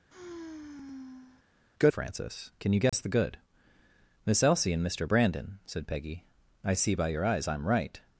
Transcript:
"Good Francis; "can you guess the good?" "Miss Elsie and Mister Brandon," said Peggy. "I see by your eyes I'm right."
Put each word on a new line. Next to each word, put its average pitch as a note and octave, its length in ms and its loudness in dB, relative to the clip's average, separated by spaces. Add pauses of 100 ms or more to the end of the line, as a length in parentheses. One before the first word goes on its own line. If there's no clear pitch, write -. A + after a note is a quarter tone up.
(1800)
"Good D3 140 6
Francis; - 680 -10
"can G2 120 2
you G2+ 80 4
guess B2+ 220 2
the G2+ 80 -4
good?" G2+ 260 2 (880)
"Miss A2 180 4
Elsie C#3 300 4
and E2 100 2
Mister F2 240 -2
Brandon," F#2+ 640 2
said D#2+ 220 -8
Peggy. D#2 380 -6 (360)
"I G2 120 2
see G2 200 2
by E2 140 0
your D#2+ 160 0
eyes G#2 240 0
I'm D2 180 -2
right." F#2+ 340 0 (200)